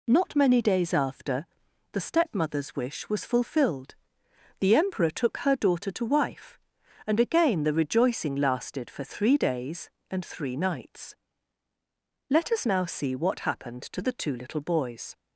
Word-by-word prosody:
Not 300 +5 +3
many 260 -4 +6
days 185 -6 +1
after, 135 +1 -1 0.5
the - - -2
stepmother's 165 - -1
wish 125 +4 -5
was 210 -1 -2
fulfilled. 240 - 0 0.6
The 195 +3 +5
emperor 305 - +2
took 235 +7 -1
her 275 -1 +3
daughter 195 -5 0
to 235 +5 -4
wife, 295 +5 -1 0.5
and 215 +1 0
again 240 - +4
the 150 0 +2
rejoicing 165 - +2
lasted 135 -2 -1
for 140 - -8
three 215 - +2
days 130 - -3 0.2
and 185 -2 -4
three 130 -4 -6
nights. 185 +3 -4 1.2
Let 325 - +3
us 450 - +1
now 190 -5 +2
see 140 -6 -3
what 170 +8 -1
happened 125 0 -5
to - - -7
the 255 - -1
two 150 - -3
little 125 +5 -6
boys. 140 -8 -3
180 Hz, 150 wpm, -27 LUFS, -, 1.2 s, many